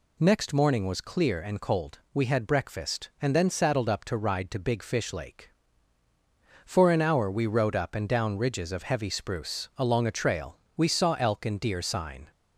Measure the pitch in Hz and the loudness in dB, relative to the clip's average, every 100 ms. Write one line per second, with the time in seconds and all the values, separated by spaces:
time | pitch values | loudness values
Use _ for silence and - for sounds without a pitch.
0 | _ _ 165 214 - 143 147 123 95 92 | _ _ 4 4 2 2 4 2 0 -4
1 | - - 156 85 101 104 - 101 71 - | -6 0 0 0 -4 -6 -2 -2 -2 -14
2 | _ 139 127 139 104 143 - - 73 - | _ -2 0 0 2 -2 0 -10 -8 -10
3 | - _ 143 143 185 - 160 143 117 101 | -12 _ 0 2 2 2 2 2 0 -2
4 | - 117 107 95 92 104 90 110 - 120 | -2 -2 -2 -2 -4 -6 -4 -4 -2 -4
5 | - 87 - - - _ _ _ _ _ | -4 -8 -10 -16 -20 _ _ _ _ _
6 | _ _ _ _ _ - - - 180 165 | _ _ _ _ _ -20 0 6 6 6
7 | 160 151 101 101 113 113 107 98 85 107 | 4 2 2 0 2 2 2 0 -2 -4
8 | 104 120 110 101 127 113 85 92 - 127 | 0 2 2 0 -2 -2 -6 -6 -4 -4
9 | 104 - - 87 71 - - - 123 120 | -2 -6 -6 -6 -6 -8 -10 -2 2 2
10 | 113 - 143 90 65 - _ - 165 - | 2 0 -2 -2 -6 -14 _ -2 0 2
11 | 170 156 120 104 117 101 117 90 - 101 | 2 2 0 0 -4 -2 -2 -2 -4 -4
12 | 78 65 69 _ _ | -6 -12 -20 _ _